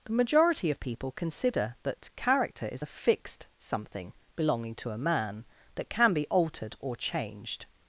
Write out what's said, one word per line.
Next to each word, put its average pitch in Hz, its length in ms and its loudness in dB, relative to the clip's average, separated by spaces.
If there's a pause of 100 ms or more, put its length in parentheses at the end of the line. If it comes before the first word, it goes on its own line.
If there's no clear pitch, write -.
The 214 80 -4
majority 269 580 4
of 139 80 -2
people 131 320 -4
consider 156 720 0
that - 320 -4
Character 247 520 0
is 127 160 -4
a 151 40 -4
fixed - 640 0 (100)
something, 104 560 -6 (220)
belonging 117 400 0
to - 160 -6
a 107 60 -4
man, 117 460 -2 (320)
that - 140 -6
can 220 240 4
be 151 140 0
altered 160 520 0
or 127 160 -4
changed. 107 720 -6 (220)